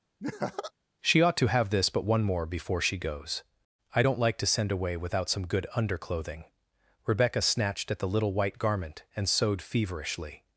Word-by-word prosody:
She 160 - +6
ought 170 0 +5
to 130 - +5
have 120 -5 +2
this 95 -3 +4
but - - -2
one 110 +1 +3
more 90 -5 -1
before 90 +2 -4
she 95 +2 +2
goes. 75 -4 -5 0.5
I 120 - +6
don't 130 0 +3
like 115 -1 +2
to - - -2
send 105 0 +3
away 90 -2 -2
without 90 +2 -3
some 95 -3 0
good 95 +2 -1
underclothing." 85 -7 -4 0.6
Rebecca - - +2
snatched 100 0 +1
at 105 - -3
the 95 - -1
little 105 0 0
white 100 -1 -1
garment 95 -8 -3
and 100 -4 0
sewed 105 -4 +3
feverishly. 105 -1 -4
100 Hz, 175 wpm, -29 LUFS, 90-110 Hz, 0.6 s, She